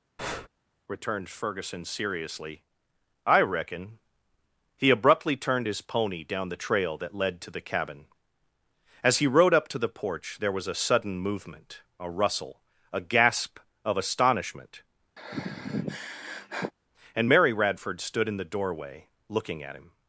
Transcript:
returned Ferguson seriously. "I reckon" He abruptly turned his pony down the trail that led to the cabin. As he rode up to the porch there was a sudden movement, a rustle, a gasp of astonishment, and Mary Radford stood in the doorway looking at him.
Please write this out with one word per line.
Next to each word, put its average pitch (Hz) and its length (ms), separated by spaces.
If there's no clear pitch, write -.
returned 98 400
Ferguson 95 560
seriously. 80 800
"I 165 160
reckon" 92 580
He 135 140
abruptly 139 440
turned 127 320
his 107 160
pony 98 420
down 95 260
the 90 80
trail 90 420
that 87 160
led 95 260
to - 100
the 87 100
cabin. 78 460
As 127 160
he 147 80
rode 170 260
up 156 160
to 127 100
the 113 100
porch - 520
there 104 100
was 95 160
a 90 80
sudden 104 440
movement, 92 640
a 87 120
rustle, 87 500
a 92 100
gasp 117 580
of 101 120
astonishment, 101 840
and 117 140
Mary 143 260
Radford 98 480
stood 110 280
in 101 80
the 92 80
doorway 80 640
looking 95 340
at 69 140
him. 67 200